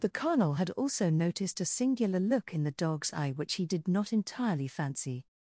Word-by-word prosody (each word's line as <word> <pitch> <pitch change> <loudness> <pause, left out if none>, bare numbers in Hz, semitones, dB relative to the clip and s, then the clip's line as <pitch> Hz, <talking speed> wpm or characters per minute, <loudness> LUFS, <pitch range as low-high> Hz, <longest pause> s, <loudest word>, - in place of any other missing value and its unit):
The 215 - +2
Colonel 230 - +2
had 180 +4 0
also 245 -8 +1
noticed 175 +4 0
a 180 - -1
singular 230 -4 +2
look 220 -2 +1
in 155 -2 0
the 150 - -1
dog's 155 +1 -1
eye 145 -2 -2
which 150 +2 -3
he 185 -3 -1
did 170 -1 -3
not 205 +4 +1
entirely 210 - 0
fancy. 135 -3 -4
180 Hz, 200 wpm, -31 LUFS, 155-215 Hz, -, The